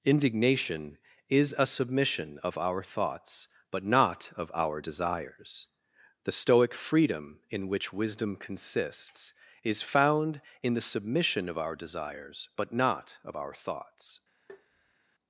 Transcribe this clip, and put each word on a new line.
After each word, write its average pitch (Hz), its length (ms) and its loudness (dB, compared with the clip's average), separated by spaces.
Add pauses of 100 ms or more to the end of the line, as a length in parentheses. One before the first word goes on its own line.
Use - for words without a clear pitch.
Indignation 117 920 2 (320)
is 139 300 4
a 135 80 4
submission 123 720 -2
of 90 180 -2
our 90 240 0
thoughts, - 680 -4 (220)
but 95 140 -4
not 104 520 2
of 85 160 -6
our 78 300 0
desires; 80 880 -4 (560)
the - 80 -2
Stoic 120 420 4
freedom 82 760 0
in 98 180 -4
which 98 240 -2
wisdom 104 460 -2
consists - 960 -6 (280)
is 107 200 0
found 151 580 2 (220)
in 123 100 2
the 117 160 0
submission 107 600 0
of 80 80 -4
our 80 180 -4
desires, 76 800 -10
but 101 160 -4
not 120 540 0
of - 120 -10
our 69 200 -8
thoughts. - 640 -12 (1120)